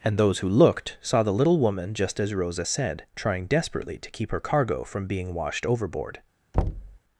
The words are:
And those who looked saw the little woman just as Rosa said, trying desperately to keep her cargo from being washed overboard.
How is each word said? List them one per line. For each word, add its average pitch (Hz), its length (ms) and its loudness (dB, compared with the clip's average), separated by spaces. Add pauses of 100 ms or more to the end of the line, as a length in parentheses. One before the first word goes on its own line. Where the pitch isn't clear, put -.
And 104 140 0
those 104 220 4
who 95 100 -2
looked 120 500 4
saw - 220 2
the 107 120 2
little 156 260 4
woman 101 340 0
just 101 260 -2
as 107 140 -2
Rosa 87 320 -2
said, 87 400 -4 (120)
trying 92 320 -2
desperately - 500 -2
to - 140 -14
keep - 200 -6
her - 80 -2
cargo 104 460 0
from 98 220 -6
being 90 260 -4
washed 78 320 -4
overboard. 98 560 -2 (1000)